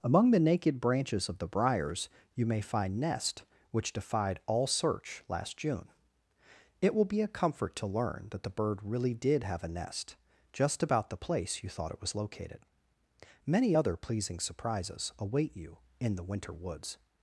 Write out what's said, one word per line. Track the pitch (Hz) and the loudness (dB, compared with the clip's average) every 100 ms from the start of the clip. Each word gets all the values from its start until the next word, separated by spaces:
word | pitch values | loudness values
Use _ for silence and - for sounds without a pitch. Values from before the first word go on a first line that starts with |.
Among | 131 160 247 | 6 6 8
the | 220 | 8
naked | 156 175 156 131 | 6 6 2 2
branches | 120 127 131 107 - | 2 2 2 -2 -2
of | 85 | -4
the | 85 | -2
briars | 98 123 110 73 82 - - _ | 2 2 2 -2 -4 -8 -12 _
you | - | -2
may | 113 110 | 0 0
find | 104 110 98 101 | 0 -2 0 -2
nest | 160 127 - - - _ _ | -2 -2 -4 -6 -18 _ _
which | 113 - | -4 -2
defied | 107 - 110 98 92 - | -8 -2 0 0 -2 -2
all | 113 135 | 0 2
search | - 160 - - - - | 2 0 -2 -6 -16 -6
last | 87 - | -6 -6
June. | - 151 107 85 _ _ _ _ _ _ - _ _ | -6 -4 -4 -8 _ _ _ _ _ _ -20 _ _
It | 196 | 2
will | 220 | 4
be | 202 208 | 2 2
a | 208 | -2
comfort | - 170 - 101 - | 2 0 2 -4 -2
to | 104 | -2
learn | 104 117 - 98 | 0 0 -2 -8
that | 98 | -8
the | - | -6
bird | - 107 101 | 0 0 0
really | 101 120 123 | -2 0 0
did | 117 131 147 | 2 2 2
have | 101 85 | 0 -4
a | 82 | -4
nest | 85 - - - - _ _ _ | -6 -6 -8 -12 -16 _ _ _
just | - 143 - | 0 0 2
about | 156 120 - | 2 2 2
the | - | -10
place | - 160 87 - | -2 -2 -2 -6
you | 98 | -8
thought | - 80 | -6 -6
it | - | -6
was | - | -6
located. | 104 104 - - - _ _ _ _ _ _ - - | -4 -6 -8 -12 -14 _ _ _ _ _ _ -20 -12
Many | - 180 254 | 0 2 6
other | 160 127 85 | 4 4 -2
pleasing | - 110 101 87 | -2 -2 -2 -6
surprises | - 85 117 107 87 - - - | -8 -4 -2 -2 -4 -8 -10 -6
await | 101 135 156 | -2 0 -2
you | 95 80 - _ _ | -6 -14 -16 _ _
in | 117 | -2
the | 92 | -2
winter | 87 98 - | -4 -6 -6
woods. | 85 90 78 - - _ _ | -8 -8 -8 -10 -14 _ _